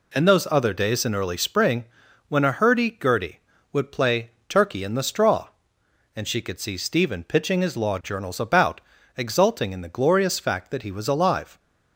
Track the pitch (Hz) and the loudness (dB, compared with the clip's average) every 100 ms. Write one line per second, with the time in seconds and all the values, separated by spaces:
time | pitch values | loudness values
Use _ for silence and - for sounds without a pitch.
0 | _ 131 175 185 - 151 117 95 101 120 | _ 2 4 4 4 2 2 0 0 0
1 | 117 101 92 87 - 208 214 120 117 _ | -2 -2 -2 -4 -2 0 0 0 -6 _
2 | _ _ _ 147 143 - 226 240 233 226 | _ _ _ 0 0 2 2 2 0 0
3 | 131 117 90 - _ _ _ 143 135 - | 2 2 0 -10 _ _ _ -4 -4 0
4 | 131 117 117 _ _ 190 202 95 98 123 | 0 0 -4 _ _ 2 2 -2 -4 -4
5 | - - 220 131 - _ _ _ _ _ | -4 2 2 2 -4 _ _ _ _ _
6 | _ - 104 117 - 92 - 92 - 160 | _ -10 -4 -4 -6 -8 -8 -8 -2 0
7 | 180 90 82 156 - 185 180 123 107 95 | 0 -4 -2 -2 0 -2 -2 -2 -2 -2
8 | - 101 95 - 113 175 110 - _ _ | -6 -8 -6 -8 0 2 2 -2 _ _
9 | _ - 117 170 202 226 107 92 85 - | _ -10 -4 2 2 2 -6 -6 -10 0
10 | 139 190 190 - - 90 _ 135 104 95 | 2 2 0 -2 -4 -4 _ -8 -8 -6
11 | 107 143 180 110 80 - _ _ _ | -4 0 2 0 -6 -20 _ _ _